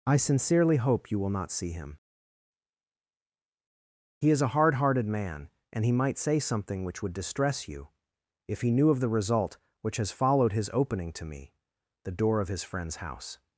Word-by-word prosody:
I 140 +3 +5
sincerely 155 +4 +4
hope 125 -3 0
you 105 - 0
will 100 0 -2
not 95 -2 -4
see 90 -3 -4
him. 75 -3 -12 2.2
He 150 - +4
is 150 -2 +4
a 135 - +3
hard 155 +3 +4
hearted 130 -4 +2
man 95 -9 -5 0.2
and 110 - -2
he 120 - +3
might 130 +2 +1
say 150 0 +1
something 100 -7 -3
which 100 +5 -8
would 100 -4 -5
distress 140 +9 -2
you, 70 -1 -12 0.6
if 105 -1 -6
he 120 - +2
knew 140 +6 +5
of 140 -4 +3
the 130 - +1
result 110 -2 0 0.2
which 110 -1 -4
has 105 -6 -2
followed 130 -4 +3
his 110 -1 -2
opening 115 -11 -1
to 85 - -10
me 70 -3 -14 0.5
the 95 - -7
door 110 +3 +1
of 100 - -6
his 95 -4 -4
friend's 85 -3 -7
house. - - -10
110 Hz, 185 wpm, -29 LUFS, 95-135 Hz, 2.2 s, I